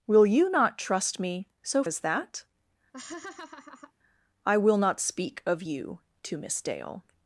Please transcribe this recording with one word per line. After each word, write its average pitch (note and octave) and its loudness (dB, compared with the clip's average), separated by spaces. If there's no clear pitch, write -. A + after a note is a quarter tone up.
Will G#3+ 8
you C4+ 4
not D4+ 2
trust - -2
me F3+ -6
so C#4 0
as E3 -6
that?" F#3 -6
"I G3+ 4
will G#3 4
not G3 2
speak - -6
of F3 -2
you E3 -8
to - -8
Miss - -8
Dale." A2 -10